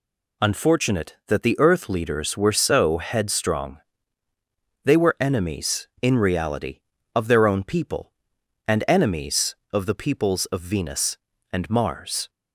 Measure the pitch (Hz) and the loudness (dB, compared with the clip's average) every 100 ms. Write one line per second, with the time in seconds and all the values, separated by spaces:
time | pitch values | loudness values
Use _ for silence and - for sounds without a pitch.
0 | _ _ _ _ 107 101 156 160 - 92 | _ _ _ _ 0 2 2 2 2 -2
1 | - _ - 104 117 101 156 180 - 92 | -4 _ -2 0 0 2 2 2 -2 -4
2 | 80 76 78 - 104 107 - 139 85 82 | -4 -4 -6 0 0 2 2 2 2 0
3 | - 117 107 - - 76 69 67 _ _ | -2 -4 -2 -4 -2 -4 -6 -14 _ _
4 | _ _ _ _ _ _ _ _ 127 160 | _ _ _ _ _ _ _ _ 2 4
5 | 170 - 139 131 85 71 - - - _ | 4 0 0 0 -2 -4 -6 -6 -10 _
6 | 123 127 101 87 80 71 67 65 _ _ | 0 2 2 2 -2 -4 -8 -12 _ _
7 | _ 120 110 117 110 98 - 175 151 80 | _ -4 4 4 6 2 -2 -4 -4 -8
8 | - _ _ _ _ _ - 110 - 180 | -10 _ _ _ _ _ -2 0 2 2
9 | 131 82 71 - - - _ 104 95 101 | 2 -2 -4 -4 -4 -8 _ -4 -2 -4
10 | 151 139 104 92 - 95 87 101 80 67 | -4 0 0 0 -2 -6 -2 -2 -2 -4
11 | - - _ _ _ 92 87 113 104 69 | -6 -6 _ _ _ -6 -2 0 0 -4
12 | - - - _ _ | -8 -8 -8 _ _